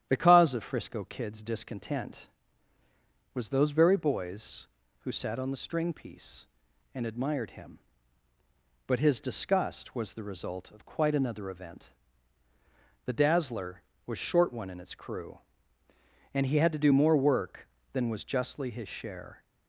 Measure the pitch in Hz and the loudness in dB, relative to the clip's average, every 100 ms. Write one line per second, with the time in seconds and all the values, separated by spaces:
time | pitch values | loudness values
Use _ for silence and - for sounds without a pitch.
0 | _ 135 175 175 165 123 - 123 - 110 | _ 4 10 10 8 2 -2 -4 -4 -8
1 | 95 - 110 107 110 110 - 104 - 139 | -8 -6 -8 -6 -4 -4 -4 -10 -4 -4
2 | 101 - - _ _ _ _ _ _ _ | -4 -12 -20 _ _ _ _ _ _ _
3 | _ _ _ 127 113 135 147 147 170 190 | _ _ _ -8 -2 2 2 6 6 6
4 | 156 110 90 104 - - - _ _ _ | 2 -2 -4 -8 -12 -16 -18 _ _ _
5 | 127 - 113 120 131 135 - 165 170 - | -8 -6 -4 -4 -4 -6 -4 -2 -2 -6
6 | 92 92 - - - _ _ _ _ 131 | -12 -16 -14 -16 -18 _ _ _ _ -6
7 | 117 110 139 147 110 - 85 82 _ _ | -6 -4 -2 -2 -6 -10 -16 -18 _ _
8 | _ _ _ _ _ _ _ _ - 123 | _ _ _ _ _ _ _ _ -2 2
9 | 151 131 131 - - 190 107 - - 123 | 2 2 -4 -6 0 0 0 -6 -8 -6
10 | 110 - 104 92 98 92 - 107 - - | -6 -6 -8 -8 -6 -8 -10 -20 -12 -2
11 | 151 147 131 110 95 90 87 - - _ | 0 2 0 -2 -8 -8 -12 -14 -20 _
12 | _ _ _ _ _ _ _ _ _ _ | _ _ _ _ _ _ _ _ _ _
13 | - 117 147 175 139 113 90 90 _ _ | -8 2 4 4 0 -6 -6 -10 _ _
14 | - 113 - 175 175 120 95 90 87 - | -8 -6 2 4 4 0 -8 -8 -12 -14
15 | - 101 85 87 _ _ _ _ _ _ | -8 -8 -8 -14 _ _ _ _ _ _
16 | _ _ _ 139 135 147 160 156 147 139 | _ _ _ -2 2 4 2 4 4 6
17 | 156 151 139 123 92 - - _ _ 131 | 6 4 4 2 -2 -12 -20 _ _ -4
18 | 120 107 - 131 123 - 131 113 113 - | -2 -4 -2 -2 -2 -6 -6 -6 -10 -10
19 | 113 90 90 - _ _ | -10 -10 -14 -18 _ _